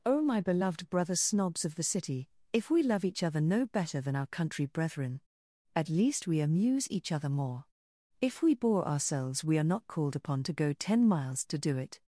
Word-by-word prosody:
O 260 +5 +3
my 270 -8 +2
beloved 180 -1 -1
brother 180 0 0
Snobs 185 -2 +2
of 165 -4 -4
the 165 - -4
City, 145 -6 -1 0.3
if 230 +6 0
we 335 +1 +6
love 215 - +1
each 185 - -2
other 165 -3 0
no 195 +12 +2
better 170 -10 -2
than 135 +1 -3
our 140 0 -1
country 155 -1 -3
brethren, 140 -3 -4 0.5
at 165 -1 0
least 215 - +2
we 165 -4 +1
amuse 225 - +2
each 190 -5 -4
other 150 -2 -2
more; 135 -1 -3 0.5
if 255 +3 -1
we 325 -2 +6
bore 215 - +2
ourselves, 140 -1 -1
we 155 0 +3
are - - +1
not 185 +8 0
called 150 -4 -3
upon 140 -1 -3
to 175 - -3
go 150 -1 0
ten 220 +10 +3
miles 135 -10 +1
to 155 - -4
do 145 -2 0
it! 130 - -8
165 Hz, 205 wpm, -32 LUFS, 145-205 Hz, 0.5 s, we